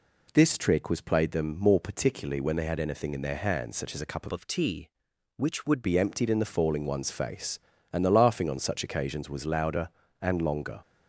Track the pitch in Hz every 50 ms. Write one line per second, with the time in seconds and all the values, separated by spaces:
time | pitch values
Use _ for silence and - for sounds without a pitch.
0 | _ _ _ _ _ - _ 147 160 160 - - - - 85 76 - - 85 -
1 | _ - 85 80 82 80 - 82 78 78 78 85 101 104 101 87 - - - -
2 | - 135 - - - 71 69 71 69 76 80 82 80 80 82 73 78 76 73 -
3 | - 73 71 69 67 71 71 71 90 104 90 69 60 57 - - - - - 71
4 | 73 - - - - - - - - - - - 170 120 82 80 78 _ _ _
5 | _ _ _ _ _ _ _ - 123 160 - - - 151 151 127 113 92 87 90
6 | 98 101 - - 120 110 110 110 107 - - 87 82 80 78 73 73 73 69 69
7 | 67 - - - 67 55 50 - - - - - _ _ _ _ _ _ - 87
8 | 90 92 98 110 120 120 113 - 87 78 67 69 - - - - - - - 73
9 | 69 69 71 76 71 - 71 69 67 78 80 80 80 80 76 85 82 85 _ _
10 | _ _ _ _ - 92 92 87 82 78 73 73 71 - 53 52 _ _ _ _
11 | _